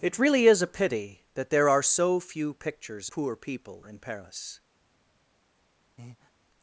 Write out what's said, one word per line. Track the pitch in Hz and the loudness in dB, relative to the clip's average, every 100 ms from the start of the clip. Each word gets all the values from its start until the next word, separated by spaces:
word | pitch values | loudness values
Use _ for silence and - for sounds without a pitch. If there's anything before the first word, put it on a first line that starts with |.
It | 180 190 | -4 0
really | 277 277 226 | 2 6 6
is | 202 | 6
a | 180 | 2
pity | - 190 113 101 98 _ | -2 -2 -2 -6 -18 _
that | - 127 | -10 0
there | 147 147 | 2 4
are | 139 | 4
so | 135 - 175 180 | 2 0 2 0
few | - 156 151 | -4 -6 -6
pictures | 135 156 - - 104 - | -6 -10 -10 -14 -12 -10
poor | - 139 110 | -6 -6 -6
people | - 127 - 95 | -10 -12 -12 -20
in | 104 101 | -18 -16
Paris. | 127 107 87 - - - _ _ _ _ _ _ _ _ _ _ _ _ _ - 120 117 _ _ _ _ | -12 -12 -12 -16 -16 -18 _ _ _ _ _ _ _ _ _ _ _ _ _ -20 -20 -20 _ _ _ _